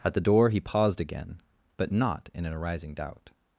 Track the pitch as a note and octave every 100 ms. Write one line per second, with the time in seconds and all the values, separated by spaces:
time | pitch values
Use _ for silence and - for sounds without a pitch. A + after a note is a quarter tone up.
0 | F#2+ G2+ F2+ G#2+ A#2 G#2+ - G#2+ G#2+ F#2
1 | D#2+ C#2+ D2+ E2 _ _ _ - F#2 G2+
2 | B2 D2+ - - E2 D#2+ E2+ E2+ D#2 D2
3 | D2 - - _ _